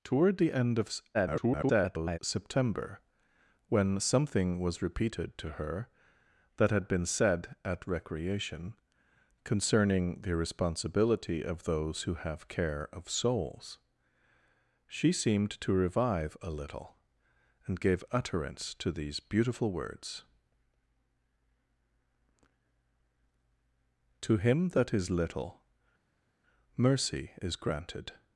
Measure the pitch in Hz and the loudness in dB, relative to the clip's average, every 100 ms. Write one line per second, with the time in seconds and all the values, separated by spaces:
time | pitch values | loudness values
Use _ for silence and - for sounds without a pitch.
0 | - 131 185 185 165 131 120 113 104 - | 0 4 4 4 2 4 2 2 0 -6
1 | _ 113 90 - 117 143 135 110 90 - | _ 0 2 2 0 2 4 4 2 0
2 | 82 85 - 107 - 135 127 92 - 101 | -2 -2 -4 -4 -2 0 2 0 -6 -12
3 | _ _ _ _ _ _ _ 110 98 98 | _ _ _ _ _ _ _ 2 4 2
4 | - 127 147 104 90 90 90 85 87 - | 2 2 2 2 2 0 -2 -2 -4 -2
5 | 113 - - - 80 76 78 85 120 _ | -2 -2 -8 -8 -10 -6 -6 -6 -8 _
6 | _ _ _ _ _ - 107 104 92 92 | _ _ _ _ _ 2 4 4 2 0
7 | 85 - 110 85 - - 101 87 - 85 | 0 2 4 2 -2 -10 -6 -6 -4 -4
8 | - 80 87 101 - 78 87 - _ _ | -4 -6 -2 -4 -4 -8 -10 -12 _ _
9 | _ _ _ _ - 104 - 113 101 95 | _ _ _ _ -2 -2 4 4 6 4
10 | 90 - 98 85 82 - 87 80 - 101 | 2 -2 -2 0 -2 0 -2 -2 -2 2
11 | 113 110 - 82 - 82 - 78 78 78 | 2 2 0 -4 -4 -6 -2 -2 -2 -4
12 | - 85 82 76 - - 82 73 73 87 | -4 -4 -6 -8 -8 -4 -2 -4 -8 -12
13 | - - 120 123 73 - - - _ _ | -8 -2 0 0 -4 -8 -18 -18 _ _
14 | _ _ _ _ _ _ _ _ _ - | _ _ _ _ _ _ _ _ _ 0
15 | 151 180 120 104 104 - - 95 92 113 | 2 2 2 2 2 -2 0 2 2 2
16 | 123 90 78 - 92 76 71 - - _ | 0 0 -4 -6 -8 -8 -8 -12 -14 _
17 | _ _ _ _ _ _ - 90 101 90 | _ _ _ _ _ _ -8 0 2 2
18 | - 123 - 87 69 - - - - 76 | 0 -4 -2 -4 -4 -8 -12 -6 -4 -4
19 | 73 73 _ 104 120 117 113 87 57 - | -6 -8 _ 2 2 0 -2 -2 -6 -8
20 | - - _ _ _ _ _ _ _ _ | -12 -14 _ _ _ _ _ _ _ _
21 | _ _ _ _ _ _ _ _ _ _ | _ _ _ _ _ _ _ _ _ _
22 | _ _ _ _ _ _ _ _ _ _ | _ _ _ _ _ _ _ _ _ _
23 | _ _ _ _ _ _ _ _ _ _ | _ _ _ _ _ _ _ _ _ _
24 | _ _ - 107 117 143 180 139 120 107 | _ _ 2 4 4 4 2 2 2 0
25 | 85 87 82 - 76 - _ _ _ _ | 0 0 0 -4 -8 -10 _ _ _ _
26 | _ _ _ _ _ _ _ - 123 135 | _ _ _ _ _ _ _ 0 2 2
27 | - 69 - - 90 - - 76 - - | 0 -6 -10 -8 -8 -6 -4 -6 -8 -12
28 | 58 - _ | -14 -18 _